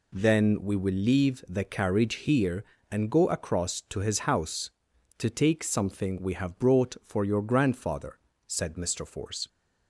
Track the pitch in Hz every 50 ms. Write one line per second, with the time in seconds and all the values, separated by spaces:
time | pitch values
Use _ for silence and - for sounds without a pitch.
0 | _ _ - 92 101 110 110 107 107 107 104 - - 98 104 98 92 98 95 95
1 | 98 117 131 139 139 139 131 - - - 90 101 95 - - - 101 92 92 107
2 | 117 113 - - - - 151 135 101 90 85 98 - _ _ _ _ _ 104 104
3 | 107 107 - 156 180 - 165 - - - 110 92 87 95 - - _ _ - 101
4 | 95 110 101 - - 151 135 95 80 - - - - - _ _ _ _ _ _
5 | _ _ _ _ - 113 - - 147 156 165 160 - - - 110 101 98 - -
6 | 104 95 92 90 92 95 87 85 98 90 87 _ 120 127 131 131 127 123 - -
7 | _ - - 110 104 101 104 104 104 107 120 127 143 135 123 - - 85 76 73
8 | - 71 - _ _ _ _ _ _ - - - 92 82 78 90 87 - - -
9 | - - - - - - - - - - _ _ _ _ _ _ _